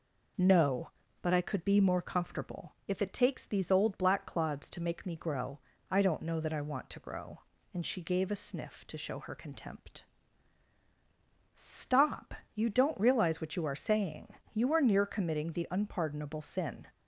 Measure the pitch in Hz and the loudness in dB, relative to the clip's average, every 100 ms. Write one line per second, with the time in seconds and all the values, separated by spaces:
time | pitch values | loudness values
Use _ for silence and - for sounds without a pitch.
0 | _ _ _ - 185 185 143 127 - _ | _ _ _ 2 6 8 6 0 -6 _
1 | _ _ 175 180 - 185 202 202 196 180 | _ _ 0 0 2 -2 2 4 4 2
2 | - 180 175 - - - - _ - 196 | 0 -2 -2 -6 -8 -10 -12 _ -6 -2
3 | 254 - 240 - - 202 185 190 214 - | -2 2 2 2 -4 -2 2 4 2 2
4 | 185 196 - - 160 143 - - 170 170 | 2 2 -2 -2 -2 -2 -6 -4 -4 -4
5 | 180 165 170 139 117 143 _ _ _ 190 | -6 -4 -4 -2 -4 -8 _ _ _ 2
6 | 190 156 160 165 156 156 147 139 - - | 2 0 -2 -2 -2 -2 -4 -6 -8 -14
7 | - 87 - 165 _ _ _ 175 160 - | -8 -8 -10 -14 _ _ _ -6 -4 -6
8 | 165 180 185 202 - - - - - 151 | -2 0 0 -4 -4 -6 -8 -12 -12 -10
9 | - 135 - 135 151 135 - - - - | -8 -8 -8 -12 -10 -10 -12 -12 -16 -18
10 | _ _ _ _ _ _ _ _ _ _ | _ _ _ _ _ _ _ _ _ _
11 | _ _ _ _ _ - - - - 247 | _ _ _ _ _ -20 -14 -12 2 4
12 | 294 - - - - - 226 226 277 - | 4 0 -12 -16 -12 -4 2 4 2 4
13 | 226 262 170 160 156 - 156 139 - 214 | 4 4 2 0 -4 -2 -2 -4 0 0
14 | 190 - - - _ 208 254 320 269 196 | 0 -6 -14 -20 _ -2 0 4 4 4
15 | 202 - 170 151 160 165 165 190 208 - | 2 -2 -2 -2 -2 -4 -2 -2 -2 -2
16 | 156 151 147 156 - - 151 - - _ | -2 -2 -6 -6 -4 -4 -4 -6 -16 _